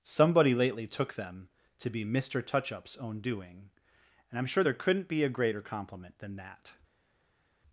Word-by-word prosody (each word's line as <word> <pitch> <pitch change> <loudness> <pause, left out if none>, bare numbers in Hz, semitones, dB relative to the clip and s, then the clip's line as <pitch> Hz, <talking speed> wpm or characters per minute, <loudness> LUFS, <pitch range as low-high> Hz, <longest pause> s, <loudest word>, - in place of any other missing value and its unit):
Somebody 155 -4 +6
lately 125 -2 +1
took - - -3
them 90 +1 -11 0.3
to 125 - -5
be 115 -1 -4
Mister 130 +4 -1
Touchup's 135 +2 -3
own 110 -4 -9
doing; 100 -4 -7 0.6
and 120 - -5
I'm 130 - -2
sure 190 +9 +3
there - - +3
couldn't 185 0 0
be 155 -3 +2
a - - +1
greater 115 -4 0
compliment 100 -4 -11
than 100 -2 -11
that! 95 0 -16
120 Hz, 165 wpm, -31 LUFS, 100-135 Hz, 0.6 s, Somebody